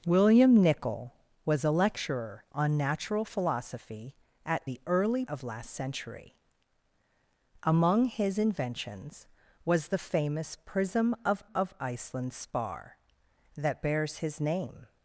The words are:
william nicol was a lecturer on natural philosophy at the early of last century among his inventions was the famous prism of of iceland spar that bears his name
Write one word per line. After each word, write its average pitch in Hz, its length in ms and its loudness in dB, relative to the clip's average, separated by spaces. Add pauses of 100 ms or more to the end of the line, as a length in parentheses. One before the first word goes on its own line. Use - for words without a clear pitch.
william 214 560 8
nicol 123 500 0 (320)
was 151 180 0
a 156 60 2
lecturer 143 840 -2
on 151 240 0
natural 156 480 -2
philosophy 123 920 -6 (320)
at 160 200 -2
the 127 200 -8
early 214 420 0
of 131 140 -8
last 117 320 -10
century - 580 -8 (1300)
among 170 440 4
his 202 320 -2
inventions 131 880 -4 (360)
was 170 260 0
the 190 100 -2
famous 151 680 -4
prism 226 580 0
of 202 300 -2
of 185 300 -2
iceland 127 500 -6
spar 92 640 -8 (640)
that 147 240 -4
bears 151 380 -2
his 156 200 -6
name 151 460 -4 (180)